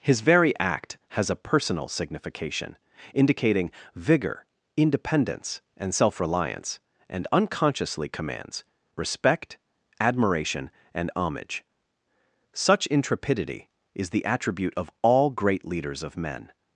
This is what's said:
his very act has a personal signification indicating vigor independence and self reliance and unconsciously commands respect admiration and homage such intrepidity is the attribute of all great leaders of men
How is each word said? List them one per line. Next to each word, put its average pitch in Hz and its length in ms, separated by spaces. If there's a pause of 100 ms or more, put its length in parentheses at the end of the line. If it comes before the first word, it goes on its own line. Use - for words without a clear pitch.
his 120 200
very 165 380
act 87 380 (120)
has 104 200
a 92 60
personal - 520
signification - 880 (380)
indicating 117 580 (240)
vigor 95 500 (300)
independence 143 880 (160)
and 95 160
self - 260
reliance 80 600 (280)
and - 240
unconsciously 143 800
commands - 540 (320)
respect - 640 (420)
admiration 95 680 (240)
and 85 220
homage 78 480 (880)
such - 360
intrepidity 127 840 (240)
is 95 160
the - 160
attribute 98 500
of 90 160 (100)
all 131 280
great 101 360
leaders 73 380
of 76 140
men 69 340 (240)